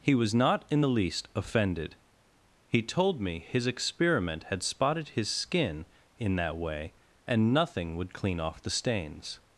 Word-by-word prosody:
He 145 - +5
was 115 -3 +2
not 130 - +4
in 150 0 +5
the 145 - +4
least 105 - +1
offended; 95 -9 -1 0.7
he 120 - +3
told 180 - +1
me 90 -4 -4
his 125 +9 -2
experiment 125 - +1
had 95 -2 -4
spotted 150 +8 +1
his 115 -7 -2
skin 125 - 0 0.3
in 100 -5 -1
that 85 -2 -1
way, 80 -2 -6 0.3
and 115 -1 +4
nothing 95 - +1
would 90 +1 -6
clean 95 -5 -2
off 80 0 -5
the - - -7
stains. 75 -1 -2
110 Hz, 165 wpm, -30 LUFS, 85-135 Hz, 0.7 s, He